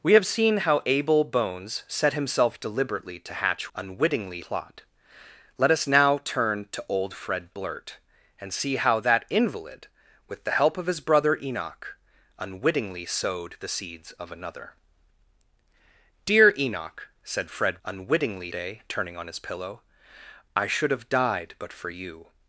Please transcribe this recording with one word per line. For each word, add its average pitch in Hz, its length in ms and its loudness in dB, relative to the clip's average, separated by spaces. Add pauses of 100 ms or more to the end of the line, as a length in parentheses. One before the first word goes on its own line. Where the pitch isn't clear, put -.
We 165 100 8
have 202 120 8
seen 220 320 2
how 156 300 2
Abel 147 360 4
Bones 110 640 -2
set - 260 2
himself 135 460 2
deliberately 107 600 -4
to - 160 -12
hatch - 420 -2
unwittingly 98 680 -2
plot. 80 420 -8 (760)
Let 135 120 4
us 160 160 2
now 143 380 6
turn 107 480 -2
to - 160 -8
old 98 260 -2
Fred 90 400 -6
Blurt, 90 440 -8 (420)
and 95 120 -10
see 139 240 -2
how 117 240 4
that 117 300 2
invalid, 104 560 -2 (420)
with - 160 -10
the - 140 -2
help 151 200 4
of 175 100 -4
his 170 120 -4
brother 151 400 4
Enoch, 110 560 -8 (440)
unwittingly 95 680 -2
sowed 90 540 -4
the 95 80 -8
seeds 85 460 -10
of 85 180 -12
another. 85 400 -12 (1500)
"Dear 214 320 8
Enoch," 98 500 -4 (160)
said 90 280 -6
Fred 92 340 0
unwittingly 95 680 -2
day, 90 380 -10
turning 90 280 -6
on 85 120 -10
his 85 100 -12
pillow, 92 440 -8 (720)
"I 101 100 2
should - 240 0
have 123 180 -2
died 117 520 0
but - 120 -10
for - 180 -10
you." 85 400 -12 (180)